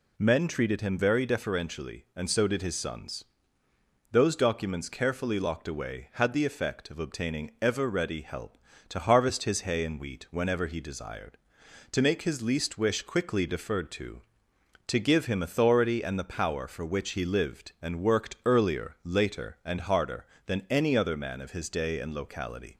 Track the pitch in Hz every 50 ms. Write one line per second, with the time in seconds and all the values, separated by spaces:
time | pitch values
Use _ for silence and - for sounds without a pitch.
0 | _ _ _ _ 104 110 120 143 175 160 - - 120 104 107 - 107 98 95 87
1 | 98 98 110 127 131 120 120 110 - 107 95 87 85 82 - - 69 62 58 58
2 | _ _ _ 87 90 87 - 110 107 98 101 92 92 90 80 - - 69 58 57
3 | - - - - - _ _ _ _ _ _ _ _ _ _ _ _ _ _ _
4 | _ _ - 117 139 165 156 - 131 117 107 - 110 98 92 85 82 - - -
5 | 123 131 127 - 131 120 107 98 92 85 80 - - 90 80 73 67 64 65 64
6 | 65 _ - - 120 123 131 147 147 139 - - 85 73 73 - - - 78 80
7 | 80 73 - - 87 82 80 76 76 76 _ _ 107 120 120 131 139 123 98 92
8 | 85 80 82 78 73 - - 64 58 - _ _ _ _ - - _ _ - 90
9 | - 113 117 127 123 131 127 - - 113 101 - - 98 85 82 82 80 78 69
10 | 69 69 65 - - _ - 85 90 92 92 87 90 78 80 82 69 73 67 -
11 | 57 53 57 52 - - - _ _ _ _ _ - - - - - _ - 135
12 | 131 143 165 160 - 170 151 131 113 113 127 139 - - - - 110 107 95 -
13 | - - - 170 175 - - 101 90 76 90 85 - - 107 95 80 - - -
14 | 67 58 55 60 - _ _ _ _ _ _ _ _ _ _ - _ - - 120
15 | 98 143 156 165 - 120 110 95 85 82 - - 117 117 120 120 117 117 117 117
16 | - 85 95 95 87 - - - 98 82 76 69 65 - - - 85 80 92 98
17 | 92 - - 98 90 87 98 101 85 67 57 - - - _ _ - 82 85 85
18 | 92 110 113 107 - - - _ _ 127 123 120 107 92 76 62 55 - - _
19 | _ 85 87 101 104 98 - - 60 55 - _ _ 82 87 87 85 98 98 87
20 | 76 67 62 57 - _ - _ _ - 92 98 95 _ 127 143 160 156 135 113
21 | 95 85 80 73 71 67 64 65 67 67 - 87 80 - - 87 80 80 82 71
22 | 64 78 76 73 69 - - 85 67 57 58 62 62 55 -